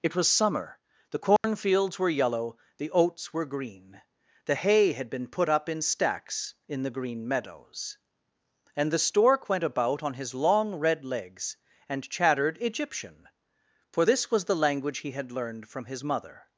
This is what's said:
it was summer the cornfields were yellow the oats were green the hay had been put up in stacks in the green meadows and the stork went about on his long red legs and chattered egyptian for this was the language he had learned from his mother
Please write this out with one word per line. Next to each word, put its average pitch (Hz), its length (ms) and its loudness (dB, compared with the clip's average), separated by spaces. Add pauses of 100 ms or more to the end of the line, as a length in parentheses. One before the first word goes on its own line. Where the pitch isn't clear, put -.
it 165 140 -2
was 175 120 2
summer 151 520 0 (320)
the 147 80 -4
cornfields 196 800 2
were 185 100 2
yellow 120 480 0 (220)
the 151 100 -4
oats 175 440 2
were 165 120 -2
green 101 560 -10 (440)
the 147 100 2
hay 202 380 4
had 120 180 -6
been 127 160 -4
put 175 200 0
up 156 220 2
in 160 140 -4
stacks - 720 -4 (120)
in 135 140 -4
the 135 80 -2
green 120 380 -6
meadows 101 720 -6 (760)
and 147 160 0
the 165 60 2
stork 240 500 4
went 185 160 0
about 131 380 0
on 143 140 -4
his 123 180 -8
long 196 400 2
red 156 320 0
legs 101 520 -8 (300)
and 139 220 -6
chattered 156 500 4
egyptian 220 680 -6 (640)
for 165 120 2
this 202 300 4
was 202 140 0
the 202 100 0
language 143 440 0
he 143 120 -8
had 127 220 -8
learned 117 340 -6
from 131 160 -10
his 123 180 -10
mother 127 440 -6 (120)